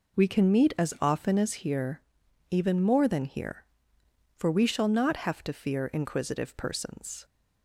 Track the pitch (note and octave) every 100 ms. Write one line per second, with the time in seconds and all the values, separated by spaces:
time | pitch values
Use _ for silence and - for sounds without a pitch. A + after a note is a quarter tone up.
0 | _ - G3 - F#3+ G#3 D4+ - E3+ -
1 | D3 D#3 - G3 G#3 - D#3+ C#3 C3 D3
2 | _ _ _ _ _ F3+ F3+ F#3 F#3+ C4
3 | C#4 E3 C3+ - - - _ _ _ _
4 | _ _ _ _ E3+ E3 A3+ - G#3+ A3
5 | C4+ - - D#3 - C#3+ C#3+ C3+ C3 D3+
6 | D3 - B2+ - A#2+ - - - - -
7 | - - - _ _ _